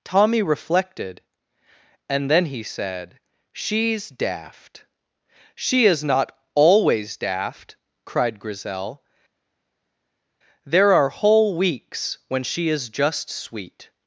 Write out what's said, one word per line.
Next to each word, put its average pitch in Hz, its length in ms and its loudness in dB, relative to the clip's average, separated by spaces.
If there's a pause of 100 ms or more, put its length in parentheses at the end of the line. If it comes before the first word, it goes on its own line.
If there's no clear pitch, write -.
Tommy 220 380 2
reflected, 156 800 -2 (880)
and 139 220 -2
then 170 160 2
he 127 160 -8
said, 92 560 -8 (340)
"She's 220 560 -4
daft." - 800 -8 (720)
"She 254 300 0
is 156 200 2
not 135 260 0 (240)
always 147 640 4
daft," 98 580 -6 (300)
cried 120 340 -2
Grizel. 101 640 -8 (1600)
"There 185 300 4
are 139 160 4
whole 214 440 2
weeks - 640 -4 (100)
when - 140 -2
she 170 260 -4
is 139 200 -2
just 143 400 -2
sweet." - 640 -14 (160)